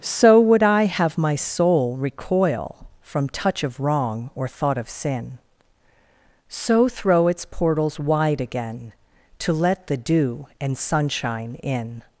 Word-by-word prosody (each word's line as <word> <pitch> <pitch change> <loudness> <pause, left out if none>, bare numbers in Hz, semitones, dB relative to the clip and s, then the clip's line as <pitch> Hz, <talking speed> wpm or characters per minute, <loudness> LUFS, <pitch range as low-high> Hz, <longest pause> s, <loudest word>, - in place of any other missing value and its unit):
So 225 -2 +7
would 225 -1 +6
I 210 0 +5
have 175 -5 0
my 155 -3 0
soul 155 -4 +1
recoil 165 +6 -2 0.2
From 140 -2 -4
touch 190 +3 -2
of 135 -4 -5
wrong 135 -4 -2
or 130 - -5
thought 140 -1 -2
of 120 - -9
sin; 130 -3 -6 1.1
So 235 +2 +2
throw 180 -7 +2
its 175 0 -1
portals 155 -2 -1
wide 155 -1 +1
again, 120 -2 -8 0.5
To 170 - 0
let 180 +3 0
the 145 - -3
dew 135 0 -1
and 135 -2 -3
sunshine 125 -6 -3
in. 120 -5 -6
150 Hz, 140 wpm, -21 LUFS, 125-175 Hz, 1.1 s, So